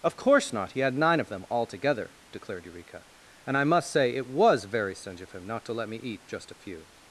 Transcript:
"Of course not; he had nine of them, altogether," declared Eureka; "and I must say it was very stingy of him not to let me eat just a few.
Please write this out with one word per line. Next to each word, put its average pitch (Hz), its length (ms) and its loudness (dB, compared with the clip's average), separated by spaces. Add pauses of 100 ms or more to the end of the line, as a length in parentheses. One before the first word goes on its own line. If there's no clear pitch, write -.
"Of 165 120 0
course 277 360 4
not; 98 200 -2
he 131 80 -4
had 131 180 2
nine 160 220 4
of 120 100 -2
them, 92 200 -10
altogether," 117 640 -2 (160)
declared 92 340 -10
Eureka; 85 400 -16 (400)
"and 135 120 0
I 139 60 4
must 160 280 2
say 127 240 4
it 127 120 -4
was 143 380 4
very 101 300 -2
stingy 92 280 -12
of - 80 -16
him 90 140 -12
not 110 200 -8
to 123 80 -6
let 110 160 -4
me 113 80 -8
eat 117 300 -10
just - 240 -10
a - 40 -16
few. 80 320 -14 (220)